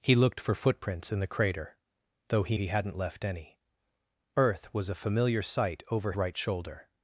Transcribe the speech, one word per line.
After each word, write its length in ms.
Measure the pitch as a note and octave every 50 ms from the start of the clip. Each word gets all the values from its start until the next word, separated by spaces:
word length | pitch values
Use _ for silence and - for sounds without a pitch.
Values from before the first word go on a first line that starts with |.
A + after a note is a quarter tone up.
He 140 | - - B2+
looked 240 | A#2+ B2+ B2+ - -
for 160 | - - G#2
footprints 560 | - - C3+ B2 _ - G#2+ F#2 E2+ - -
in 80 | G#2+ G2
the 80 | G2
crater, 500 | - - - A2 G2 F2+ E2 D2+ - - _ _ _ _ _ _ _ _ _ _ _
though 140 | - G#2+ F#2+
he 140 | - A2
he 140 | G#2 G2+
hadn't 300 | F2 G2+ G#2+ F#2+ G2+ -
left 260 | F#2 F#2 E2+ - - -
any. 340 | G2+ F#2 E2+ D#2+ - _ _ _ _ _ _ _ _ _ _ _ _ _ _ _ _ _
Earth 380 | C#3 C3 A#2+ G2 - - - -
was 160 | G#2+ F#2+ F#2
a 60 | F#2+
familiar 460 | - - G#2+ G2+ A2+ B2 B2 A#2 A2
sight 420 | G2 - - C3+ A2 F#2+ E2 - - -
over 220 | A2+ A2 G2 G#2 F2
right 200 | G2+ F#2 F#2 F2
shoulder. 520 | - - A2+ G2 F2+ F2 E2 D2 - - _ _ _